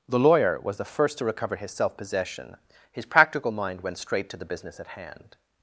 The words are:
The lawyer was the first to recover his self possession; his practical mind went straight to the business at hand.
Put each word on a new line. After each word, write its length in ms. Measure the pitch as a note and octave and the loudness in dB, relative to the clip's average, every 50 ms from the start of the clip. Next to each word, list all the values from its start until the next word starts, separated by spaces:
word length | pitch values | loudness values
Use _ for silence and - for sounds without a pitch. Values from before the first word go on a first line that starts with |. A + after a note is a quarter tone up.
| _ - | _ 0
The 100 | B2 B2 | 2 6
lawyer 400 | B2+ D3+ E3+ D#3 A#2 F#2 D#2+ C2 | 8 8 8 8 6 2 0 0
was 180 | - G2+ G2 | -4 -6 -6
the 80 | - G2+ | -6 -8
first 320 | - - - D3+ C#3+ - - | -8 0 0 0 0 0 -2
to 60 | B2+ | -4
recover 300 | A2 G#2+ - A#2 G2+ G2+ | -4 -2 -2 -4 -6 -4
his 160 | G2 G#2 G2+ | -6 -8 -12
self 240 | - - A2+ G2 - | -2 -2 -2 -2 -2
possession; 600 | - G#2 G2 - F#2+ F#2 - - - B1 - - _ _ _ _ _ _ _ | -6 -10 -4 -4 -4 -4 -4 -8 -14 -14 -16 -20 _ _ _ _ _ _ _
his 140 | _ B2+ A#2 | _ -14 -12
practical 460 | - - E3 D#3 D#3 - D3+ - A#2+ | 4 6 6 6 6 4 -4 -4 -2
mind 320 | G#2+ G#2+ G2+ F#2+ F#2+ F2+ | -2 -2 -4 -4 -6 -6
went 180 | F#2 F#2 F2 - | -6 -6 -6 -6
straight 300 | - - A#2 G2 G2 - | -6 -2 -2 -2 -2 -4
to 60 | - | -10
the 80 | F2+ F2+ | -12 -8
business 340 | E2 F2+ E2 - F2 - - | -8 -8 -8 -8 -14 -12 -14
at 80 | E2 - | -14 -14
hand. 480 | - G2+ F2+ D#2 - - - - - _ _ _ _ _ | -14 -14 -14 -14 -16 -18 -20 -20 -20 _ _ _ _ _